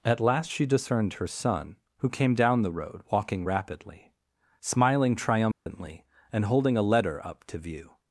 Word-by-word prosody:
At 115 Hz, +1 st, +2 dB
last 125 Hz, +8 st, +2 dB
she 150 Hz, -, -1 dB
discerned 125 Hz, -7 st, 0 dB
her -, -, -6 dB
son, -, -, -4 dB, 0.2 s
who 130 Hz, -, -1 dB
came 130 Hz, 0 st, +2 dB
down 120 Hz, 0 st, +4 dB
the 95 Hz, -5 st, -1 dB
road 85 Hz, -, -9 dB
walking 95 Hz, -3 st, -1 dB
rapidly, 95 Hz, +1 st, -6 dB, 0.5 s
smiling 125 Hz, 0 st, +3 dB
triumphantly 110 Hz, -1 st, -3 dB, 0.3 s
and 110 Hz, -2 st, -1 dB
holding 130 Hz, +2 st, +2 dB
a 105 Hz, -, +2 dB
letter 115 Hz, +3 st, +1 dB
up -, -, -13 dB
to -, -, -10 dB
view. 80 Hz, -1 st, -13 dB
115 Hz, 165 wpm, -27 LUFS, 105-130 Hz, 0.5 s, down